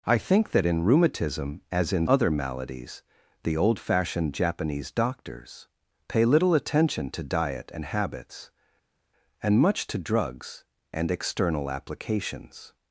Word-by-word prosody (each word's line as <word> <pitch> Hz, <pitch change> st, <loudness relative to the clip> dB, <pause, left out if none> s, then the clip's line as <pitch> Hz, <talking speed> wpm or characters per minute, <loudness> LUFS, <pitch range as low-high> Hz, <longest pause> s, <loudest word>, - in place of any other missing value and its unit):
I 120 Hz, +2 st, +5 dB
think 200 Hz, -, +2 dB
that 95 Hz, -, +3 dB
in 85 Hz, -1 st, +1 dB
rheumatism, 85 Hz, -, +2 dB
as 90 Hz, 0 st, 0 dB
in 85 Hz, -3 st, +1 dB
other 135 Hz, -6 st, +4 dB
maladies, 65 Hz, -4 st, -5 dB, 0.4 s
the 80 Hz, -1 st, 0 dB
old 105 Hz, +5 st, +3 dB
fashioned 85 Hz, -5 st, -1 dB
Japanese 75 Hz, -5 st, -2 dB
doctors 90 Hz, -, -5 dB, 0.4 s
pay 115 Hz, 0 st, +3 dB
little 160 Hz, +9 st, +5 dB
attention 150 Hz, -, +1 dB
to -, -, -6 dB
diet -, -, -3 dB
and -, -, -7 dB
habits, -, -, -5 dB, 0.9 s
and 105 Hz, +1 st, +4 dB
much 195 Hz, +9 st, +3 dB
to 105 Hz, -, -4 dB
drugs 90 Hz, -, -3 dB, 0.3 s
and 85 Hz, +2 st, -2 dB
external 80 Hz, -5 st, -1 dB
applications. 100 Hz, +9 st, -6 dB
85 Hz, 130 wpm, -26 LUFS, 75-115 Hz, 0.9 s, I